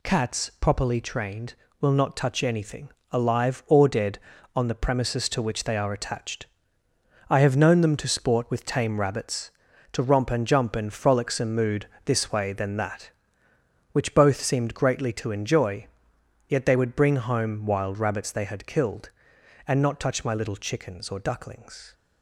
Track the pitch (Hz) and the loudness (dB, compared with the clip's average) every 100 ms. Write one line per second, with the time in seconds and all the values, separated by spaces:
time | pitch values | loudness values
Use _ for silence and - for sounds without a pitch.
0 | - 180 123 - - _ - 143 131 120 | 0 0 0 -6 -10 _ 0 2 0 -2
1 | - 127 101 107 117 - _ _ 143 139 | -4 -8 -6 -8 -12 -14 _ _ 0 2
2 | 135 - 127 - 131 113 101 - 147 _ | 0 -2 -4 -2 -4 -4 -8 -14 -16 _
3 | _ 127 117 117 123 131 - 147 139 127 | _ -2 0 2 0 -2 4 6 6 4
4 | 101 - - - - - 120 110 - 127 | -2 -6 -18 -20 -6 -2 -2 -2 -2 0
5 | 120 127 - - 110 104 - 107 104 101 | -2 -4 -4 -4 -4 -4 -4 -2 -4 -6
6 | - 104 - - - _ _ _ _ _ | -8 -8 -10 -14 -16 _ _ _ _ _
7 | _ _ - 139 143 131 156 175 160 147 | _ _ 0 4 6 6 6 6 4 2
8 | 135 - - 117 120 123 - 135 113 107 | -2 -2 0 0 0 -8 -4 -2 -2 -2
9 | 98 107 - - - _ _ _ _ - | -2 -4 -8 -10 -10 _ _ _ _ -4
10 | 127 139 123 120 113 143 117 117 107 - | 4 2 4 -2 2 2 2 -4 -6 0
11 | 143 127 120 - 117 113 110 104 - _ | 2 2 0 -4 -2 0 0 -2 -6 _
12 | - 131 - 107 98 101 101 101 92 - | -2 0 0 -4 -4 -4 -6 -4 -6 -8
13 | - _ _ _ _ _ _ _ _ 147 | -18 _ _ _ _ _ _ _ _ -4
14 | - - 143 131 - 131 117 - 135 127 | 2 6 6 4 -2 -2 -4 0 0 0
15 | 131 - 120 104 104 160 110 98 - _ | -4 -4 -6 -6 2 2 2 -2 -14 _
16 | _ _ _ _ _ 139 131 127 127 131 | _ _ _ _ _ 0 2 2 2 2
17 | 143 139 113 120 110 107 104 101 98 98 | 2 2 0 -2 -2 -4 -2 -2 -2 -2
18 | 107 104 - - 101 101 - - 120 90 | -2 -2 -6 -6 -6 -8 -4 -2 -2 -4
19 | - _ _ _ _ - - 135 143 139 | -16 _ _ _ _ -16 0 2 2 0
20 | 135 - 120 110 104 98 - 120 - 90 | -4 -2 -4 -2 -4 -6 -6 -8 -10 -14
21 | - 98 117 117 - 110 - - - _ | -10 -8 -6 -8 -12 -18 -20 -20 -20 _
22 | _ _ | _ _